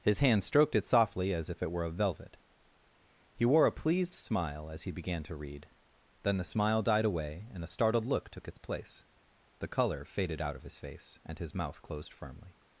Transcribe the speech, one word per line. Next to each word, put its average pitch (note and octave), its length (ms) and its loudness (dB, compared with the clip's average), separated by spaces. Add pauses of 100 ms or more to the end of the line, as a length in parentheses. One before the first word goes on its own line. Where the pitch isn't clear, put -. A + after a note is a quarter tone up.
His G#2 180 4
hand A#2 240 6
stroked D3+ 320 4
it G#2 100 4
softly G2 480 2
as E2 160 -2
if F2 120 -4
it E2+ 100 -2
were F2 120 0
of E2 120 -2
velvet. F#2+ 420 -2 (960)
He A#2 100 2
wore C#3 200 6
a A#2 60 4
pleased F3 440 0
smile D#2 540 -2
as D#2+ 140 -6
he G2 80 -4
began E2+ 320 -4
to D#2+ 120 -8
read. D2 320 -8 (560)
Then G2 140 2
the F#2 60 -2
smile G#2+ 380 2
died A2 240 2
away E2+ 460 -2
and F2+ 120 -8
a D#2+ 100 -4
startled A2+ 320 2
look B2 240 -2
took - 180 -12
its - 120 -12
place. - 460 -8 (540)
The E2+ 80 -4
color E2 380 0
faded E2 360 -2
out D2 140 0
of C#2 80 -12
his - 140 -8
face, - 460 -12
and E2 140 -8
his D#2+ 160 -4
mouth D#2+ 300 -4
closed D2+ 280 -6
firmly. D2+ 460 -14 (240)